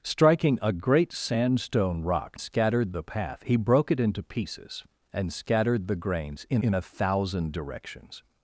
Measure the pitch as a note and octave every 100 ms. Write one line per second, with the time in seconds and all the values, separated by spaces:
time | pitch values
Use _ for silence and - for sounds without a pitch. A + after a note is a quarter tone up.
0 | - - D#3 E3 D#3 B2 G#2+ F2 G#2+ D3
1 | E3+ - - A2+ B2 B2 - A#2+ F#2+ E2+
2 | E2 E2+ - - - - A2 A#2+ G#2 E2+
3 | - G#2+ D#2+ - - A#2+ G#2+ B2+ D3+ C#3+
4 | A2+ G2+ - A#2+ G2 - - - - _
5 | _ G2+ F#2 - - A2 A2+ A#2+ F#2 F#2
6 | F#2+ F2 D2 D2 - B2 A2+ F#2+ - -
7 | F#2+ G2 F#2+ F#2 D#2+ D#2+ C#2 B1 - -
8 | - - _ _